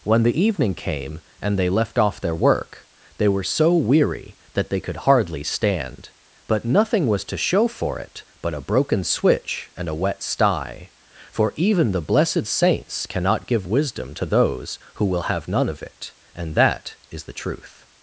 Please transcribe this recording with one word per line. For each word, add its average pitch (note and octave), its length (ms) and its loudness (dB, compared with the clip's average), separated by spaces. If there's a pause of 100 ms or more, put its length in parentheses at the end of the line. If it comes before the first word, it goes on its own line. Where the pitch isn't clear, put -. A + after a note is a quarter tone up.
When A2+ 200 4
the A#2 160 2
evening E3 340 2
came, D2+ 480 -6 (200)
and G#2 180 0
they F#2 100 2
left A2+ 300 0
off G#2 200 0
their E2 160 -2
work, - 540 -2 (280)
they G#2+ 100 2
were G2 160 2
so E3 320 2
weary A2 640 2 (160)
that G2 160 0
they G2 100 0
could E2 180 -6
hardly F2+ 460 2
stand; D2 680 -4 (380)
but A2 180 0
nothing F3 420 2
was G#2 180 2
to - 120 -6
show G3+ 300 2
for C#2+ 320 -4
it - 260 -12 (160)
but E2 140 -2
a D2 60 -4
broken G#2 420 2
switch - 760 0
and F2+ 120 -4
a D#2 60 -4
wet F#2 280 -2
sty, D#2 680 -2 (420)
for G#2+ 240 0
even F3+ 340 2
the F2+ 100 0
blessed B2 460 2
saints - 600 -2
cannot F#2+ 400 0
give G#2+ 200 -2
wisdom G#2 480 -2
to - 100 -4
those D#2+ 540 0 (160)
who G#2+ 100 -2
will F2+ 180 0
have E2+ 260 -2
none A2 200 0
of D2+ 140 -8
it, - 320 -14 (200)
and D#2+ 200 -6
that A2 420 0 (140)
is D#2+ 140 -10
the - 80 -12
truth. - 520 -8 (180)